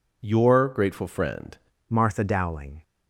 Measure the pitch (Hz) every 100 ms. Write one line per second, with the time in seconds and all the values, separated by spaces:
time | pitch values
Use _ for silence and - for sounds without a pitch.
0 | _ _ 107 110 120 127 135 135 98 -
1 | 92 - 78 50 50 - _ _ _ 113
2 | 113 110 101 101 87 78 71 76 _ _